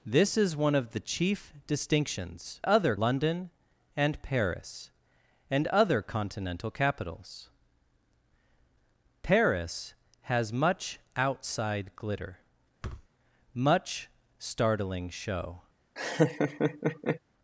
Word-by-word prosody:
This 150 - +5
is 200 -8 +3
one 150 0 +3
of 130 -5 +1
the - - -2
chief 190 +1 -1
distinctions 145 - -1
other 200 - +5
London 155 - +1 0.4
and 145 0 +1
Paris 110 -10 -2 0.6
and 140 +4 +2
other 215 +5 +5
continental 100 -1 -5
capitals. 140 -13 -3 1.7
Paris 85 -1 +2 0.3
has 120 -3 0
much 155 +10 +1 0.2
outside 110 -6 -1
glitter, 95 -3 -7 1.2
much - - +2 0.3
startling 95 -5 -1
show. 90 0 -6
120 Hz, 80 wpm, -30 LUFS, 95-150 Hz, 1.7 s, This